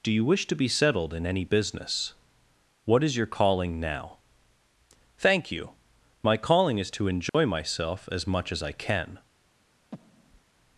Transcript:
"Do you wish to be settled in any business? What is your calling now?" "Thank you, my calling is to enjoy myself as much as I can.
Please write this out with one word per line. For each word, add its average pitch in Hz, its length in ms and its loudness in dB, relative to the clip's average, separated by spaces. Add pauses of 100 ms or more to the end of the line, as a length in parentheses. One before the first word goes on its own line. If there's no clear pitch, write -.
"Do 113 80 -2
you 110 140 2
wish 190 220 0
to - 80 -2
be 135 120 0
settled 101 460 0
in 85 140 -4
any 92 180 -2
business? - 680 -2 (720)
What 120 180 6
is 147 120 0
your 117 120 0
calling 92 520 2
now?" 78 380 -6 (1000)
"Thank 190 320 2
you, - 220 -8 (500)
my 110 140 4
calling 160 420 4
is 92 120 -4
to 101 160 -2
enjoy 92 380 0
myself 85 640 -4
as 87 140 -4
much 92 260 -2
as 90 120 -6
I 73 80 -6
can. 92 480 -4 (1600)